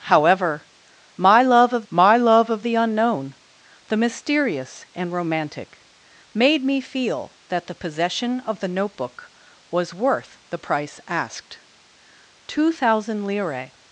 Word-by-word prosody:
However, 165 -2 +3 0.5
my 200 +6 +7
love 245 -1 +6
of 235 -2 -2
my 190 +6 +6
love 230 -1 +5
of 225 -1 -2
the 235 -1 -1
unknown, 220 -11 0 0.5
the 215 - -1
mysterious 235 - -2
and 175 0 -6
romantic, 160 -4 -5 0.5
made 265 +6 +4
me 270 0 0
feel 260 -2 -5
that 175 -1 -4
the 180 - -10
possession 180 +10 -3
of 220 -5 -6
the 195 - -4
notebook 180 -10 -6 0.4
was 175 0 -2
worth 250 +10 -2
the 170 - -6
price 145 -2 -5
asked: - - -6 0.9
two 310 +2 +1
thousand 220 -7 -1
lire. 175 -11 -5
210 Hz, 130 wpm, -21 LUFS, 175-240 Hz, 0.9 s, my